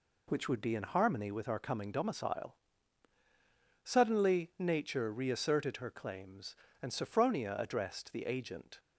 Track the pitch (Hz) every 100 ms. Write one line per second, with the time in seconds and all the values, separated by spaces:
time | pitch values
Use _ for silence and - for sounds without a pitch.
0 | _ _ - 143 - 120 117 110 98 175
1 | 226 131 104 104 107 110 - 117 104 135
2 | 208 - - - - _ _ _ _ _
3 | _ _ _ _ _ _ _ _ - 254
4 | 226 220 196 185 165 - 180 156 - 139
5 | 113 110 131 120 - 151 143 - 120 -
6 | 117 95 95 98 - - - _ - -
7 | 131 - 254 185 104 101 110 117 95 -
8 | - - - 127 120 87 - - _